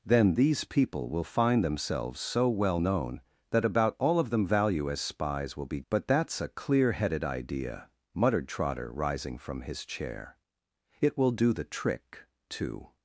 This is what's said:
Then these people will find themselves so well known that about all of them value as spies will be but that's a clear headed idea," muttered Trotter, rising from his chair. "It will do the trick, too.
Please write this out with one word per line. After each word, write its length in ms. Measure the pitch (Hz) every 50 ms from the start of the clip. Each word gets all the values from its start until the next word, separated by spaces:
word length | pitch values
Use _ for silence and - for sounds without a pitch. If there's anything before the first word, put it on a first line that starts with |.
| _
Then 280 | 101 117 120 110 95 82
these 300 | 104 131 156 151 - -
people 460 | _ - 143 131 - - 73 62 60
will 140 | 71 85 82
find 400 | - - 117 117 117 123 117 90
themselves 560 | 76 76 73 - - 78 67 60 62 65 -
so 300 | - - - 117 127 123
well 320 | 117 98 101 98 87 87
known 420 | 85 92 98 87 65 60 65 - _ _ _ _ _ _
that 140 | - 113 107
about 300 | 110 90 117 113 110 - -
all 200 | 131 147 170 170
of 120 | 147 113
them 160 | 120 110 101
value 420 | 85 104 104 104 107 95 76 73 71
as 120 | 73 69
spies 560 | - - - - 80 73 71 71 71 67 -
will 80 | 73 71
be 160 | 67 80 71 65 _
but 160 | 107 107 -
that's 340 | - 131 151 165 - - -
a 80 | 76 -
clear 440 | _ - - - 139 135 131 120
headed 320 | 98 - 107 90 80 76 78
idea," 680 | 71 65 64 64 64 71 67 65 60 55 50 - _ _ _ _ _ _
muttered 340 | 82 110 131 120 87 67 -
Trotter, 420 | - - 85 71 67 62 60 57
rising 460 | 60 71 76 73 71 69 - 69 62 60
from 240 | - - 69 65
his 220 | 62 67 69 - -
chair. 520 | - - - 78 64 55 52 53 - - _ _ _ _ _ _ _ _ _ _ _ _ _
"It 180 | 147 147 - -
will 140 | 131 127
do 200 | 123 107 117 120
the 120 | 113 78 76
trick, 600 | _ - - - 110 62 60 _ _ - - - _ _ _ _ _
too. 400 | - - 80 62 53 - - - _ _